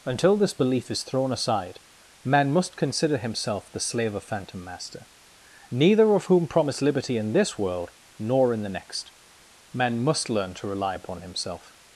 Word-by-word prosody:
Until 170 Hz, +10 st, +3 dB
this 200 Hz, -2 st, +2 dB
belief 130 Hz, -7 st, 0 dB
is -, -, -2 dB
thrown 130 Hz, 0 st, -1 dB
aside, 120 Hz, -, -2 dB, 0.4 s
man 140 Hz, +1 st, +4 dB
must 180 Hz, +3 st, +1 dB
consider 155 Hz, -1 st, +1 dB
himself 120 Hz, -4 st, -4 dB
the -, -, -8 dB
slave 115 Hz, -3 st, -1 dB
of 100 Hz, -, -6 dB
phantom 95 Hz, -3 st, -9 dB
master 90 Hz, 0 st, -12 dB, 0.6 s
neither 205 Hz, -, +6 dB
of 190 Hz, -, 0 dB
whom 180 Hz, -3 st, +5 dB
promise 145 Hz, -7 st, +1 dB
liberty 135 Hz, -3 st, 0 dB
in 110 Hz, 0 st, -3 dB
this 205 Hz, -, +2 dB
world 90 Hz, -3 st, -3 dB, 0.3 s
nor 125 Hz, +3 st, +2 dB
in 110 Hz, -2 st, -4 dB
the 100 Hz, -, -6 dB
next. 90 Hz, -2 st, -8 dB, 0.6 s
Man 125 Hz, -2 st, 0 dB
must 155 Hz, +5 st, +1 dB
learn 100 Hz, -5 st, -2 dB
to 100 Hz, -, -10 dB
rely 100 Hz, -1 st, -3 dB
upon 90 Hz, -1 st, -11 dB
himself. 90 Hz, +1 st, -8 dB
125 Hz, 170 wpm, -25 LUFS, 105-155 Hz, 0.6 s, neither